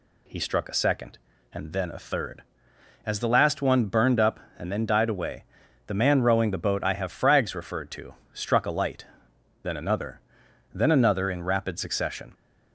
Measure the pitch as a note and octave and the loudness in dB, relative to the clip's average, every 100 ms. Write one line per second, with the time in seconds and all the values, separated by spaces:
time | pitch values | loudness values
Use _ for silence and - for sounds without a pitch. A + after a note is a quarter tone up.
0 | _ _ _ F2+ - F2+ - - G#2 F2+ | _ _ _ -8 0 -2 -2 -2 0 0
1 | - - _ _ _ F#2+ D#2 F#2+ F2+ - | -6 -16 _ _ _ -10 -4 -4 -4 -8
2 | - F2+ C#2+ B1+ - _ _ _ - _ | -6 -4 -4 -10 -20 _ _ _ -20 _
3 | - G2+ A2+ A#2+ D3 - C3+ B2+ G#2 A2 | -6 -2 2 4 4 2 2 2 2 2
4 | B2+ A2+ A2 - - - F2+ G#2 A2+ A2 | 2 4 2 0 -20 -12 -6 -4 0 2
5 | A2+ F#2+ E2 C2 _ _ _ _ - G2 | 2 -2 -4 -8 _ _ _ _ -6 0
6 | C3 C#3+ A#2+ A2+ A2+ F#2 G2+ G2 F#2+ F#2+ | 2 4 4 4 2 0 0 0 0 -2
7 | F#2 - C3+ D3 A2+ F2 - F2 D2 - | -6 0 2 4 2 -8 -6 -8 -8 -12
8 | C#2 - _ - - A#2 G2+ E2+ F2+ - | -14 -18 _ -12 0 0 2 -2 -2 -4
9 | - - _ _ _ _ F2+ D#2 E2+ G#2+ | -20 -20 _ _ _ _ -8 -4 -2 -2
10 | C#2+ - _ _ _ _ _ F2 B2+ D3+ | -4 -12 _ _ _ _ _ 0 2 4
11 | A#2 F#2 F#2+ F2+ F2 F#2+ - E2+ F2+ - | 4 2 -2 -2 -2 -2 -2 -8 -8 -4
12 | D#2+ - - - _ _ _ | -4 -6 -16 -20 _ _ _